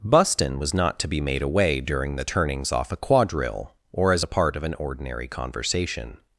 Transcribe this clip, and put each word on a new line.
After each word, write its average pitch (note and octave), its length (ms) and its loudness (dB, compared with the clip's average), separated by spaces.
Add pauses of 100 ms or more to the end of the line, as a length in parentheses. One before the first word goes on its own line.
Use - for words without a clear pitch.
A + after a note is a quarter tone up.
Buston G#2 540 4
was D2 160 -2
not F2+ 260 2
to - 80 -4
be D#2 140 -2
made C2+ 200 -2
away D2+ 380 2
during C#2 360 -2
the C2 100 -4
turnings C#2 480 -2
off B1+ 200 -2
a F#2 60 -4
quadrille C#2+ 760 0 (180)
or F#2 220 4
as F2 100 2
a - 60 -2
part D#2+ 280 2
of D2+ 80 -6
an D#2+ 120 -4
ordinary C2+ 540 -6
conversation. B1 880 -4 (220)